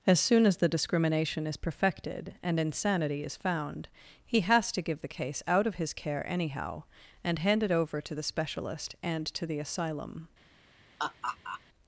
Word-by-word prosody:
As 185 -3 +9
soon 230 -3 +7
as 190 -4 +5
the 170 - +4
discrimination 160 -1 +1
is 155 -2 -3
perfected 180 +3 -2
and 170 -2 0
insanity 155 -2 0
is 150 - -7
found, 170 -6 -3 0.4
he 230 - +4
has 230 +3 +5
to 185 - -1
give 160 -2 -4
the - - -6
case 135 0 -5
out 195 +5 +4
of 215 - -2
his 165 -3 -2
care 145 -2 -4
anyhow 160 -5 -4 0.4
and 170 -1 0
hand 205 +7 +3
it 210 -3 +1
over 160 -3 +1
to 150 - -8
the 155 - -5
specialist 155 +1 -4
and 160 -2 -2
to 170 - -3
the 155 -3 -4
asylum. 160 +1 -5
165 Hz, 165 wpm, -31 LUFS, 155-180 Hz, 0.4 s, As